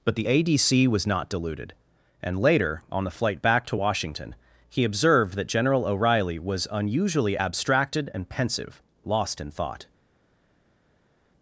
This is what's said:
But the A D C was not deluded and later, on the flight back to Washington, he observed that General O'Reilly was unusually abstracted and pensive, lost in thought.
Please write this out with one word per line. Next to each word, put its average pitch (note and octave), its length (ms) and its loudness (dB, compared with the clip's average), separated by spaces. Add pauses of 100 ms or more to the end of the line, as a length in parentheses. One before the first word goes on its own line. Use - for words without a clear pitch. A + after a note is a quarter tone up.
But A2 120 0
the G#2+ 120 -2
A C#3 160 4
D D#3+ 140 2
C C3 300 4
was G#2+ 180 2
not F#2+ 240 0
deluded D#2+ 440 -6 (480)
and F2+ 160 -4
later, G2+ 540 2
on F#2+ 140 -2
the F#2 60 -4
flight G#2 300 -2
back A#2 240 2
to - 120 -4
Washington, F2+ 600 -4 (360)
he B2+ 140 0
observed A2 500 4
that G2 100 -2
General B2 400 0
O'Reilly G2+ 540 2
was F2+ 320 -4
unusually G#2+ 680 0
abstracted C3+ 800 0
and F#2 140 -6
pensive, - 520 -4 (220)
lost G#2 380 -2
in D2 100 -8
thought. C#2+ 360 -6 (1600)